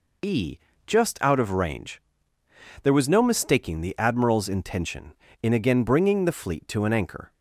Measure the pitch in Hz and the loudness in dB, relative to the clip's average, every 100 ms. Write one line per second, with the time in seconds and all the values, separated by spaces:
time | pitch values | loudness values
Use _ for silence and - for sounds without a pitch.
0 | _ _ 208 165 117 127 _ _ - 220 | _ _ -4 -2 -4 -10 _ _ 0 0
1 | 233 - 139 139 107 95 85 62 - - | 0 0 0 2 2 0 -2 -4 -12 -18
2 | _ _ _ _ _ _ - - 139 139 | _ _ _ _ _ _ -20 -2 2 2
3 | 135 202 247 220 - 135 - 80 87 - | 4 4 4 0 0 -2 0 -6 -6 -2
4 | 113 120 120 113 98 95 - 92 82 - | -2 2 2 2 0 -4 -4 -6 -6 -8
5 | 76 - _ _ 113 117 127 127 110 139 | -16 -20 _ _ 0 2 2 2 2 2
6 | 196 202 175 - - 82 - 110 104 113 | 2 2 -2 -4 -8 -8 -6 -2 0 0
7 | 90 - - _ | -2 -8 -18 _